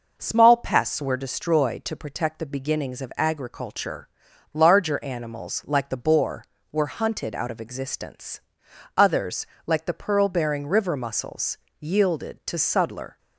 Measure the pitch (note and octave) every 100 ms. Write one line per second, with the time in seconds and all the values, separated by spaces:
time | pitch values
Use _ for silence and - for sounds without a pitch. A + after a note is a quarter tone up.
0 | _ _ - A3+ A#3 A#3+ - F3 A2+ -
1 | C3+ B2+ C3+ - - D#3+ B2+ G#2+ - D#3
2 | D3 - D#3 - D3 C#3 C#3 D3+ C3+ B2
3 | C3 - D#3 D#3 B2 - A#2 - - D2+
4 | - _ _ _ _ D3+ D#3+ G3 D#3 C#3+
5 | C#3 B2 A#2 A2+ F2+ - - C#3+ C#3 B2
6 | D#3 D#3 A2 D2+ - _ _ D3+ D3 -
7 | A3 A3 A2+ G2+ A#2+ A#2 A2+ B2 C3+ -
8 | D#2+ - - - _ _ _ - - -
9 | G3 D3+ G2 - - _ - D#3+ - -
10 | - G3+ G3+ F3 D#3 C#3+ C#3+ G3+ F#3+ C#3
11 | A#2+ - - - - - _ _ D3+ G3+
12 | F#3+ D#3 F2+ A#1 - E3 - G3+ F3 F2+
13 | B1 _ _